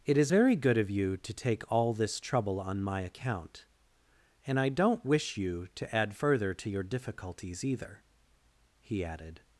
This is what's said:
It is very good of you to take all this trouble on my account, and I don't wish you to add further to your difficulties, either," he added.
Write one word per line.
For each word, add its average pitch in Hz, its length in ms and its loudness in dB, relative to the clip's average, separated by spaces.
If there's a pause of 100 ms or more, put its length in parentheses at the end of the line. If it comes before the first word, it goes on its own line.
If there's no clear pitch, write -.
It 143 140 4
is 147 140 4
very 226 260 6
good 127 220 4
of 104 120 4
you 98 280 2
to - 160 -10
take - 380 -2
all 117 220 4
this 107 280 -2
trouble 101 400 0
on 95 200 -4
my 98 200 -2
account, 92 640 -8 (840)
and 135 120 0
I 135 100 2
don't 196 360 2
wish 151 320 0
you 90 380 -4
to - 200 -8
add 107 200 0
further 113 400 2
to 95 180 -6
your 98 120 -2
difficulties, 95 840 -8
either," 123 380 -6 (760)
he 98 240 -4
added. 80 360 -10 (200)